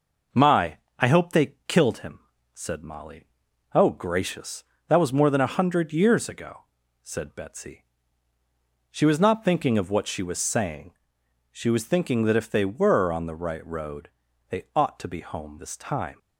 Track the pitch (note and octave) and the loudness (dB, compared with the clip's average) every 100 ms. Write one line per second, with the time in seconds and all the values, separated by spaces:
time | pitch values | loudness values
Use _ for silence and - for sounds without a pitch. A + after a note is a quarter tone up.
0 | _ _ _ B2 C#3+ A#2 E2+ - _ _ | _ _ _ 4 6 4 0 -8 _ _
1 | B2 E3+ F3 E3+ C3+ _ - F#3 C3 G#2 | 4 4 4 0 0 _ 0 2 2 0
2 | E2+ F2 _ _ _ - - D#2 D#2+ D2+ | -14 -16 _ _ _ -14 -10 -10 -10 -16
3 | D2+ D#2 _ _ _ _ _ D#3 F#3+ D#2 | -16 -20 _ _ _ _ _ 4 4 2
4 | F2+ F2 F#2+ - - - _ _ _ D#3+ | -2 -2 -2 -8 -14 -16 _ _ _ 2
5 | D3+ C3+ D3 C3+ B2+ - F#3 F3 D#3+ D3+ | 4 4 4 4 0 0 0 0 -2 2
6 | G#3+ G3+ - - - - _ _ _ _ | 4 4 0 -12 -16 -18 _ _ _ _
7 | - - D2 - D2 - D2 C2 _ _ | -10 -8 -8 -12 -14 -14 -16 -18 _ _
8 | _ _ _ _ _ _ _ _ _ - | _ _ _ _ _ _ _ _ _ 0
9 | D3+ D3+ G#3 A3 F#3 E3+ C#3 A2 F2+ G2+ | 2 4 2 2 0 0 2 0 0 -2
10 | - - F2+ E2+ - A#2+ F#2+ D2 - _ | -2 -6 -6 -4 -2 -2 -4 -8 -16 _
11 | _ _ _ _ _ - A#2+ A#2 - F3+ | _ _ _ _ _ -4 0 0 0 -2
12 | E3+ A#2+ A2 A2+ - G#2+ G2 B2 G#3 C#3 | 0 0 2 0 0 -2 -2 0 2 2
13 | F2+ E2 E2 D#2+ E2+ D#2+ D#2+ D#2+ D2+ D2 | 2 -2 -6 -6 -8 -8 -8 -8 -8 -12
14 | - _ _ _ _ F#2 - D3+ C#3+ - | -16 _ _ _ _ -10 -4 0 0 -2
15 | - F2 - E2+ D2+ D2+ - - - C#3+ | -10 -10 -10 -12 -12 -16 -16 -16 -8 -6
16 | E2 - _ | -6 -12 _